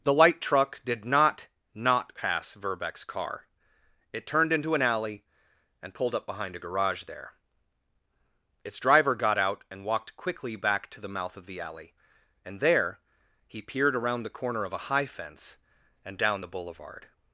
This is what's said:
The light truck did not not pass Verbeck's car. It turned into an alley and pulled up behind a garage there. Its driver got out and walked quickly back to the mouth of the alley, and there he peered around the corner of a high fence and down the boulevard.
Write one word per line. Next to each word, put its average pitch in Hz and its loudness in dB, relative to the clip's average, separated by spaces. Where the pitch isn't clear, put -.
The 143 4
light 160 8
truck - 2
did 117 -4
not 143 2
not 123 0
pass 85 -4
Verbeck's 92 -6
car. - -6
It 113 -10
turned 160 2
into 160 2
an 147 4
alley 110 2
and 95 -14
pulled 120 -2
up 107 -2
behind 95 -6
a 90 -8
garage 92 -2
there. 76 -14
Its - -10
driver 139 6
got 107 2
out 98 0
and 98 -12
walked 110 -2
quickly 127 -6
back 101 0
to - -16
the 101 -10
mouth 95 -6
of 90 -16
the 92 -10
alley, 80 -10
and 95 -12
there 123 2
he 110 -12
peered 135 0
around 120 -2
the 107 -8
corner 117 -4
of 90 -6
a - -8
high 139 2
fence 76 -12
and 98 -12
down 104 0
the 98 -8
boulevard. 87 -10